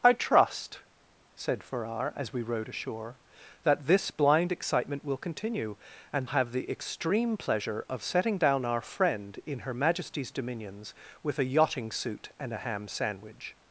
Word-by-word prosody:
"I 245 0 +11
trust," 240 - +4 0.6
said - - -2
Farrar, 115 -3 -3
as 130 -6 -5
we 125 - -1
rowed 115 -1 -3
ashore, 115 +3 -6 0.4
"that 145 -3 +3
this 190 +6 +5
blind 155 +4 +5
excitement 145 -5 -1
will 140 -2 -2
continue, 170 - -4 0.4
and 140 -3 0
have 130 -3 +2
the 130 +1 -3
extreme 220 +6 0
pleasure 110 - -1
of 130 -4 -5
setting 195 +4 +2
down 140 -6 +4
our 120 0 0
friend 100 -3 -1
in 145 -5 -5
Her 130 +1 -5
Majesty's 150 0 0
dominions 110 -5 -7 0.3
with 145 -1 -2
a 135 - +4
yachting 130 -4 +3
suit 115 -4 -4
and 135 -4 -6
a 110 - -4
ham 105 -3 -5
sandwich." 105 +2 -5
130 Hz, 160 wpm, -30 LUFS, 110-155 Hz, 0.6 s, I